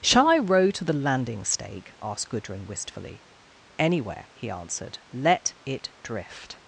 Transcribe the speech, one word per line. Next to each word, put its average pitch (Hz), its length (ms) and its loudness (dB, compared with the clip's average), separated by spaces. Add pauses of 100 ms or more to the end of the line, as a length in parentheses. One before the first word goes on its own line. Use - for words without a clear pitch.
"Shall 269 260 6
I 330 120 6
row 190 320 6
to - 120 -6
the 156 100 0
landing 131 520 0
stake?" - 560 -6
asked - 280 -6
Gudrun 98 360 -6
wistfully. - 560 -12 (560)
"Anywhere," 151 560 0
he - 160 -8
answered. 87 500 -10 (140)
"Let 147 420 2 (120)
it - 240 -8 (120)
drift." - 540 -10 (100)